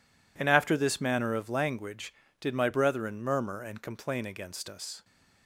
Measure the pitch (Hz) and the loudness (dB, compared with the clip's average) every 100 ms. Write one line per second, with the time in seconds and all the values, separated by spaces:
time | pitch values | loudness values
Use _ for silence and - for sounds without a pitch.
0 | _ _ _ - 143 143 - 151 139 - | _ _ _ -2 6 6 6 2 2 0
1 | 131 123 117 113 107 123 151 117 104 107 | 0 2 2 -2 0 -2 0 -2 -8 -10
2 | - _ _ _ 143 127 123 131 139 131 | -14 _ _ _ -2 2 2 4 2 2
3 | 110 104 120 139 110 101 117 107 - 113 | -4 -4 -2 0 -2 -6 -8 -10 -10 -8
4 | - 127 107 98 92 90 - 101 - - | -6 -4 -6 -8 -12 -10 -12 -12 -12 -14
5 | _ _ _ _ | _ _ _ _